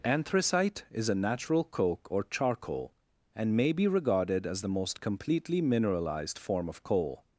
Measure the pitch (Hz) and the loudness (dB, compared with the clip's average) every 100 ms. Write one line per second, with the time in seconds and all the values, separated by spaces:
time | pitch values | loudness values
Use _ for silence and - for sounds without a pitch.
0 | 120 147 151 190 - 180 202 - - 113 | 0 0 2 0 2 0 0 -4 -8 -4
1 | 113 98 101 123 - 160 160 - 92 85 | 0 0 0 -2 0 0 0 0 0 0
2 | - 98 - - 127 117 - 67 64 _ | -4 -4 -4 0 0 0 -4 -6 -8 _
3 | _ _ _ 107 110 110 139 165 202 190 | _ _ _ -4 0 2 2 2 2 2
4 | 139 95 92 95 90 95 101 95 92 - | 2 2 2 0 -2 -4 -2 -2 -2 -4
5 | 113 98 - 160 - 175 151 117 110 87 | -4 -4 0 -2 0 0 2 2 2 2
6 | 82 76 78 - - 92 85 - - 98 | 0 -4 -6 -8 -4 -2 -2 -8 0 0
7 | 76 65 _ | 0 -6 _